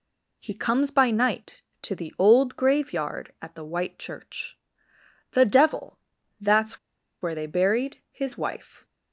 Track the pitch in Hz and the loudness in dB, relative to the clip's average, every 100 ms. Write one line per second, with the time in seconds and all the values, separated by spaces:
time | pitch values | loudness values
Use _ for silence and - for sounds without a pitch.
0 | _ _ _ _ - 196 - 247 277 - | _ _ _ _ -10 -6 -2 0 2 2
1 | 247 220 247 - - - _ _ - 175 | 2 2 0 -2 -10 -20 _ _ -8 -6
2 | 165 - 196 247 262 - 262 285 277 165 | -8 2 6 6 4 0 0 0 -2 -4
3 | 147 - - _ 170 - 156 170 180 - | -4 -6 -12 _ -14 -12 -6 -4 -4 -8
4 | - 151 - - - _ _ _ _ _ | -12 -12 -12 -12 -12 _ _ _ _ _
5 | _ _ _ 262 233 247 302 - - _ | _ _ _ 2 4 6 4 0 -10 _
6 | _ _ _ _ 202 214 220 - _ _ | _ _ _ _ 2 2 0 -12 _ _
7 | _ _ 170 156 156 175 190 226 269 - | _ _ -6 -4 -4 0 2 0 -4 -10
8 | _ _ 269 - 139 - - - _ _ | _ _ -6 -4 -6 -6 -16 -20 _ _
9 | _ | _